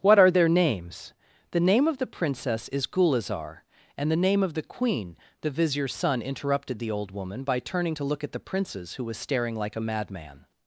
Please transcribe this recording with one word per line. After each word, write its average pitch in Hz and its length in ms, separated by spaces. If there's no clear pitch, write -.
"What 202 180
are 185 120
their 170 180
names?" 127 640
"The 170 80
name 202 280
of 302 100
the 254 100
princess 135 640
is 139 180
Gulizar, 107 760
and 151 160
the 160 40
name 196 280
of 175 120
the 156 80
queen" 117 540
The 151 100
vizier's 143 420
son 135 280
interrupted 135 580
the 110 120
old 104 200
woman 98 320
by 127 160
turning 170 360
to 143 80
look 143 200
at 143 80
the 120 80
princes, 104 540
who 131 100
was 113 140
staring 120 400
like 107 200
a 113 40
madman. 95 680